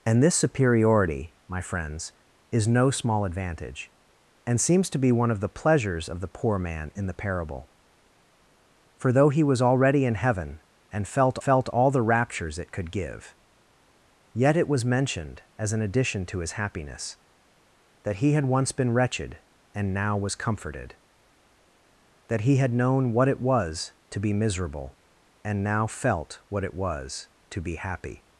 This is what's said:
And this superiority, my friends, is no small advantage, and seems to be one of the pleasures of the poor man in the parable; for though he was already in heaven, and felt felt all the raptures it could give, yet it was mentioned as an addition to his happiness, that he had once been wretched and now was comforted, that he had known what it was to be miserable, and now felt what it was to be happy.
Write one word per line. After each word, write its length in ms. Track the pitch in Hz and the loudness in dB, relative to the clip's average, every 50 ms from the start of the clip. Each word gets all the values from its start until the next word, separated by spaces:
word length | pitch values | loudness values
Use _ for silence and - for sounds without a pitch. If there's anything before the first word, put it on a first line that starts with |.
| _ | _
And 200 | 113 113 120 135 | 4 4 6 6
this 100 | 175 - | 6 4
superiority, 1000 | - - 131 - - 131 123 120 113 110 110 110 107 95 85 73 67 71 82 _ _ _ | 2 0 0 2 2 4 4 6 6 6 6 6 6 4 2 0 -6 -8 -12 _ _ _
my 140 | - 92 90 | -8 -8 -8
friends, 500 | 87 - - 87 80 76 76 78 - - _ _ _ _ _ _ _ _ | -6 -4 -6 -6 -6 -6 -8 -10 -10 -12 _ _ _ _ _ _ _ _
is 160 | - 120 104 | -2 0 2
no 220 | 113 117 123 127 135 | 4 4 4 4 2
small 340 | 127 - - 120 110 104 101 | 2 0 -2 0 0 0 -2
advantage, 680 | 95 85 98 95 90 82 - 76 60 65 - - - _ _ _ _ _ _ _ _ _ _ _ | -2 -4 -4 -6 -6 -8 -8 -10 -12 -12 -14 -16 -18 _ _ _ _ _ _ _ _ _ _ _
and 120 | 120 120 117 | -2 0 0
seems 300 | - - 170 185 190 - | 2 2 2 2 2 0
to 100 | - 143 | -2 2
be 120 | 131 127 | 2 4
one 180 | 120 117 120 117 | 4 4 2 2
of 120 | 113 98 | 0 -2
the 80 | 101 98 | -4 -6
pleasures 600 | _ - - 156 160 147 110 101 87 82 78 - | _ -2 2 4 4 4 2 0 -4 -4 -6 -8
of 120 | 80 87 | -8 -8
the 60 | 95 | -10
poor 300 | - - - - 113 104 | -10 -8 -2 0 0 0
man 340 | 95 90 85 82 80 76 73 - | 0 -2 -4 -6 -6 -8 -10 -8
in 100 | 101 101 | -6 -6
the 80 | 92 87 | -6 -6
parable; 560 | - - 101 92 90 82 76 71 65 65 _ _ _ _ _ _ _ _ _ _ _ _ _ _ _ _ _ _ _ _ _ _ _ _ _ _ | -6 -6 -4 -4 -4 -4 -6 -10 -12 -12 _ _ _ _ _ _ _ _ _ _ _ _ _ _ _ _ _ _ _ _ _ _ _ _ _ _
for 140 | _ - 131 | _ 0 4
though 180 | 120 131 143 151 | 6 6 6 6
he 140 | 135 160 156 | 6 4 4
was 180 | 139 135 117 | 4 4 4
already 420 | 127 123 131 127 131 135 139 147 131 | 4 4 4 6 4 4 4 4 2
in 100 | 123 113 | 2 0
heaven, 480 | 98 123 131 113 95 80 71 69 - _ _ _ _ _ _ | 0 0 0 0 0 -4 -8 -12 -16 _ _ _ _ _ _
and 160 | - 104 98 | -6 -6 -6
felt 300 | - - 139 131 131 120 - | -2 0 2 2 2 2 -2
felt 300 | - 143 131 131 123 - | 0 2 2 2 2 0
all 220 | - 117 127 143 | 0 2 2 2
the 100 | 131 131 | 2 2
raptures 580 | 113 107 117 117 120 - - - 87 80 76 87 | 2 4 2 2 2 -2 -4 -8 -8 -8 -8 -8
it 120 | 85 - | -10 -10
could 220 | - - 85 82 - | -8 -8 -8 -6 -6
give, 420 | 104 85 67 53 53 - - - _ _ _ _ _ _ _ _ _ _ _ _ _ _ _ _ _ _ _ _ | -6 -6 -6 -10 -14 -18 -20 -20 _ _ _ _ _ _ _ _ _ _ _ _ _ _ _ _ _ _ _ _
yet 220 | 110 127 143 151 | 2 2 2 4
it 140 | 175 165 - | 2 2 2
was 160 | 147 127 113 | 0 0 0
mentioned 580 | 123 123 131 139 131 - 95 78 69 65 - _ _ _ - | 0 0 0 0 -2 -4 -8 -10 -10 -14 -18 _ _ _ -6
as 140 | 107 104 110 | -4 -4 -2
an 80 | 110 | -2
addition 440 | 110 101 92 127 127 - - 104 90 | -2 0 0 0 0 0 -2 -6 -6
to 120 | - - 92 | -6 -6 -6
his 140 | 85 - - | -6 -6 -6
happiness, 640 | - 104 101 - 87 76 71 60 - - - - _ _ _ _ _ _ _ _ _ _ _ _ _ _ _ _ _ _ | -6 -6 -6 -6 -10 -12 -12 -12 -12 -14 -14 -14 _ _ _ _ _ _ _ _ _ _ _ _ _ _ _ _ _ _
that 140 | 107 101 | -6 -2
he 140 | 95 131 147 | 0 2 2
had 140 | 143 151 139 | 2 2 2
once 260 | 127 127 131 135 - | 2 2 2 0 0
been 220 | - - 131 123 117 | -2 -2 0 2 4
wretched 460 | 123 127 123 - - 76 62 - - _ _ _ _ _ _ _ | 2 2 2 0 -6 -8 -10 -12 -16 _ _ _ _ _ _ _
and 180 | 104 101 98 95 | -4 -2 -2 0
now 240 | 98 101 104 104 | 0 0 0 0
was 200 | 101 101 98 - | -2 -2 -4 -6
comforted, 580 | - - 117 107 - - 80 71 67 62 62 - _ _ _ _ _ _ _ _ _ _ _ _ _ _ _ _ _ _ _ _ _ _ _ _ _ _ - | -4 -4 -4 -4 -4 -6 -12 -12 -12 -14 -16 -18 _ _ _ _ _ _ _ _ _ _ _ _ _ _ _ _ _ _ _ _ _ _ _ _ _ _ -4
that 140 | 117 110 104 | -4 0 2
he 120 | 135 143 | 2 4
had 180 | 131 135 123 117 | 4 2 2 2
known 380 | 120 123 127 131 135 131 123 | 2 2 2 2 2 2 2
what 160 | 110 120 131 | 2 4 4
it 140 | 139 127 - | 2 2 0
was 500 | 120 127 131 120 92 80 78 85 - - _ _ _ _ | 0 2 2 2 0 -2 -6 -8 -10 -12 _ _ _ _
to 100 | - 107 | -6 -2
be 120 | 101 107 104 | -2 0 0
miserable, 640 | 104 110 110 95 90 92 80 73 73 67 69 - _ _ _ _ _ _ _ _ _ _ | 2 0 0 0 -2 -4 -6 -6 -10 -12 -12 -16 _ _ _ _ _ _ _ _ _ _
and 180 | 104 104 98 | -4 -4 -2
now 260 | 98 104 104 107 110 | 0 0 0 0 0
felt 520 | 107 - - - 127 101 82 71 - - - _ | -2 -4 -2 -2 0 0 0 -4 -10 -14 -20 _
what 160 | _ 101 101 95 | _ -6 -4 -4
it 120 | - - | -4 -6
was 520 | 87 95 90 80 69 65 65 - - - _ _ _ _ _ | -4 -4 -4 -4 -6 -8 -10 -12 -14 -16 _ _ _ _ _
to 120 | - 101 | -10 -8
be 140 | 78 87 82 | -6 -6 -8
happy. 480 | - - 95 90 - - 71 52 - _ _ _ | -8 -8 -8 -8 -8 -10 -14 -14 -14 _ _ _